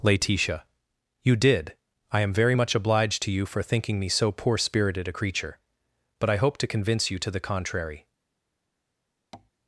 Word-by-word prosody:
Laetitia. 100 -3 +2 0.6
You 125 -1 +5
did! 135 +4 +3 0.4
I 105 - +2
am 100 -2 0
very 115 +5 +4
much 120 -2 +2
obliged 110 -2 +2
to 105 - -2
you 100 0 -1
for 100 +1 -4
thinking 110 -1 -2
me 95 -1 -4
so 105 +4 +3
poor 115 +3 -1
spirited 100 -6 0
a 90 - -5
creature; 95 -1 -4 0.6
but 115 - 0
I 105 - +3
hope 140 +7 +1
to 125 - -1
convince 110 0 0
you 95 - -5
to 110 - -3
the 100 -2 -4
contrary. 85 -6 -6
105 Hz, 170 wpm, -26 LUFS, 95-115 Hz, 0.6 s, You